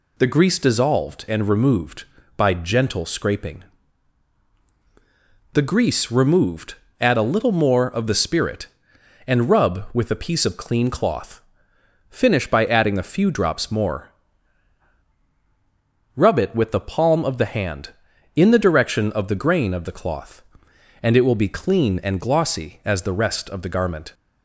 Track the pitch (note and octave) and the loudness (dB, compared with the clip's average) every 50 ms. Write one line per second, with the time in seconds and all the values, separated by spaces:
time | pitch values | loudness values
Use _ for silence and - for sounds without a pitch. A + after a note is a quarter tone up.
0 | _ _ _ _ C3 B2 - C#3+ F#3 F#3 - - - C3 A2+ A2+ B2 D3 C#3+ F#2+ | _ _ _ _ 0 2 4 4 4 4 2 2 2 2 2 2 2 2 2 0
1 | D2 C#2+ - - - - A2 G#2+ G#2 G2+ G#2 G#2 B2 C#3 B2+ F2+ D#2 C#2+ - - | -2 -4 -10 -14 -8 -4 -2 -2 2 2 2 2 4 2 2 0 -2 -6 -12 -18
2 | - _ _ - _ _ _ - G#2+ G2+ F#2 F2 E2 E2 G#2+ B2 C3+ B2+ - F#2+ | -20 _ _ -20 _ _ _ 0 2 2 2 0 -2 0 0 0 0 0 -2 -6
3 | E2 - - - - G#2 G#2 G2+ - F2+ D2+ F#2+ F2+ _ _ _ _ _ _ _ | -4 -4 -6 -2 -2 -2 -2 -2 -4 -12 -12 -12 -20 _ _ _ _ _ _ _
4 | _ _ _ _ _ _ _ _ _ _ _ _ _ _ _ _ _ _ _ _ | _ _ _ _ _ _ _ _ _ _ _ _ _ _ _ _ _ _ _ _
5 | _ _ _ _ _ _ _ _ _ _ _ D3 C#3+ C3 E3+ A3+ B3 F3 - - | _ _ _ _ _ _ _ _ _ _ _ 0 0 2 0 2 2 2 0 -2
6 | - - A#2 B2+ C3 C#3 E3 F#3+ D3 F2+ E2 D#2+ - - - _ _ _ _ _ | -2 0 2 2 4 4 4 4 2 0 -2 -8 -14 -16 -18 _ _ _ _ _
7 | A#2+ A#2+ B2 A2+ G#2+ A#2 D#3+ A3 - B3 G3 E3+ D3+ C3+ B2+ B2 B2+ B2+ - A#2+ | 0 2 2 2 0 0 0 0 0 0 0 2 2 4 4 2 2 0 -2 -6
8 | A2+ A2 G2+ - - - - E3+ B2 D2 A1+ - - - _ _ _ _ _ _ | -2 -2 0 0 0 0 0 -2 -2 -2 -6 -10 -16 -20 _ _ _ _ _ _
9 | _ _ _ _ - - B2+ A#2+ A#2+ C3+ G#3 A3 C#3 F#2 F2+ F#2+ G2+ - - A#2+ | _ _ _ _ -4 -2 0 0 2 2 2 2 2 0 0 -4 -10 -4 -4 -4
10 | A2 - G#2+ - - - E3+ D#3 - G#2+ - - - - A#2+ A#2 A#2+ B2+ - - | -2 -2 -4 -6 -4 -4 -2 -2 -2 -2 -4 -6 -6 -4 -2 0 0 -2 -2 -2
11 | - F#2 D2 A#1 - - - - _ _ _ _ _ _ _ _ _ _ _ _ | -4 -4 -4 -6 -12 -14 -20 -20 _ _ _ _ _ _ _ _ _ _ _ _
12 | _ _ - - - B3+ F#3+ B2+ - - - A2+ A2+ F#2 A#2 A2+ A2 G#2+ G2+ F#2+ | _ _ -4 0 2 4 4 2 0 0 0 0 2 2 2 2 2 2 0 -2
13 | F2 - - - G3+ G3 D#3 - F#2 D#2+ D#2+ - - - G#2+ G#2+ G#2 F2+ C2+ C2+ | -4 -6 -4 -2 -2 0 0 0 -2 -2 -2 -4 -6 -4 -2 -2 -2 -2 -4 -6
14 | - - _ _ _ _ _ _ _ _ _ _ _ _ _ _ _ _ _ _ | -10 -16 _ _ _ _ _ _ _ _ _ _ _ _ _ _ _ _ _ _
15 | _ _ _ _ _ _ _ _ _ _ _ _ _ _ _ _ _ _ _ _ | _ _ _ _ _ _ _ _ _ _ _ _ _ _ _ _ _ _ _ _
16 | _ _ _ B2+ E3 A3+ G3+ C3 G2 - - A2+ A2+ - - G2 - - - - | _ _ _ 2 4 4 4 4 0 0 0 0 0 0 0 -4 -4 -4 -2 2
17 | D#3+ E3 D#3+ D#3+ D#3 B2+ C3 B2 A2+ - - A2+ G2 E2+ D2+ C#2 - - - _ | 4 4 4 2 2 -2 0 -2 -4 -2 -2 -4 -4 -4 -6 -10 -14 -18 -20 _
18 | _ _ _ _ _ _ _ - F3 A3 A#3+ A3+ A3 F#3+ D#3+ C#3 A#2+ - - - | _ _ _ _ _ _ _ 4 6 6 6 6 4 4 4 4 2 2 0 0
19 | G#2+ G#2+ - A2 G2+ F#2+ G#2+ F#2 A#2+ D3+ F#3 F3 B2 F#2+ F#2 F2 E2 F2+ - - | 0 0 0 -2 -2 -2 -4 -2 0 0 0 2 0 -2 -2 -4 -6 -8 -12 -8
20 | - F2+ D#2 C#2+ - - - - _ _ _ - _ _ _ _ _ _ _ _ | -6 -6 -6 -6 -10 -16 -20 -20 _ _ _ -20 _ _ _ _ _ _ _ _
21 | - A2+ A#2 B2+ B2 C3 A#2+ G#2 G#2+ F#2+ - - - - G3 F#3+ D3 G#2+ F#2 F2 | -2 2 4 4 4 4 2 2 0 -2 -2 -6 -2 0 2 2 2 2 0 -2
22 | F2 G2+ G2 F2+ - A2+ C#3 D#3+ D#3+ - - - D#2 D2 - _ _ G#2 G#2 F#2 | -2 -4 -4 -4 -2 0 0 0 0 -2 -4 -6 -8 -12 -14 _ _ -2 -2 -2
23 | - G#2 F#2 G2 A2 G2 - - - - - F#2+ F2 F#2 E2+ F#2 F#2 F2+ E2+ D#2 | -2 -4 -2 -2 -2 -2 -2 -6 -8 -10 -12 -10 -8 -6 -4 -2 -2 -4 -4 -8
24 | D#2+ - _ _ _ _ _ _ | -12 -16 _ _ _ _ _ _